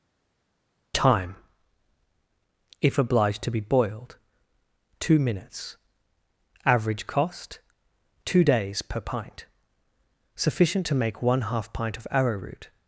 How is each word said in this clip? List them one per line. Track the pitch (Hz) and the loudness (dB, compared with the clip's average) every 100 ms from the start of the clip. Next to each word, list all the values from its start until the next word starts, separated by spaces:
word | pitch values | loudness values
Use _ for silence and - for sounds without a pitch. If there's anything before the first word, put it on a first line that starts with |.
| _ _ _ _ _ _ _ _ _ - | _ _ _ _ _ _ _ _ _ 0
Time. | 135 107 90 95 _ _ _ _ _ _ _ _ _ _ _ _ _ _ | 2 2 -2 -12 _ _ _ _ _ _ _ _ _ _ _ _ _ _
If | 139 - | 0 2
obliged | 123 120 104 104 | 2 4 2 0
to | - | -4
be | 113 | -4
boiled, | 104 131 104 107 127 - _ _ _ _ _ _ _ _ | 2 2 2 -4 -16 -20 _ _ _ _ _ _ _ _
two | - 156 | 2 4
minutes. | 131 98 - - - - _ _ _ _ _ _ _ _ | 4 -2 -8 -14 -14 -16 _ _ _ _ _ _ _ _
Average | 143 123 110 107 - | 2 2 2 -4 -2
cost, | - 175 - - - _ _ _ _ _ _ | -2 -2 -6 -18 -20 _ _ _ _ _ _
two | - 180 | 0 4
days | 147 120 98 101 | 4 2 0 -8
per | - 117 | -8 -8
pint. | - 120 107 - - _ _ _ _ _ _ _ _ - | -6 -8 -8 -16 -20 _ _ _ _ _ _ _ _ -4
Sufficient | - - 170 196 180 | -4 2 2 2 0
to | |
make | 135 113 - | 0 0 0
one | 120 131 | 0 0
half | 104 117 107 | 0 -4 -4
pint | - 113 - | -6 -6 -6
of | - | -4
arrowroot. | 135 127 101 82 - - _ | 0 0 -2 -8 -14 -20 _